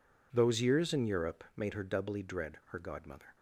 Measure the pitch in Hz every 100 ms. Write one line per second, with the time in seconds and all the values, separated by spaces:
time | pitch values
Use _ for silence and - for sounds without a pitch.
0 | _ _ _ 120 120 113 123 143 170 151
1 | 113 95 82 - - - 104 104 95 98
2 | 101 101 92 92 78 78 _ 90 87 71
3 | 71 69 - _